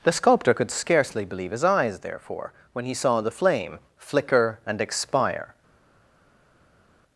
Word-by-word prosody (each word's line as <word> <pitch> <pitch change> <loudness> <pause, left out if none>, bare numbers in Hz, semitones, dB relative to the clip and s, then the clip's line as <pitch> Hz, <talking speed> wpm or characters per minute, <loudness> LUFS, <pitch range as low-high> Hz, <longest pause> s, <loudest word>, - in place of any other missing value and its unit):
The 165 - +5
sculptor 240 +7 +4
could - - -3
scarcely 105 - +1
believe 95 0 -9
his 115 +10 -3
eyes, 180 - +2
therefore, - - -11 0.2
when 125 0 -7
he 130 - -5
saw 115 -2 +1
the 110 +1 -4
flame - - 0 0.2
flicker 115 -1 +1
and 105 0 -4
expire. - - -2
115 Hz, 135 wpm, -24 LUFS, 105-130 Hz, 0.2 s, The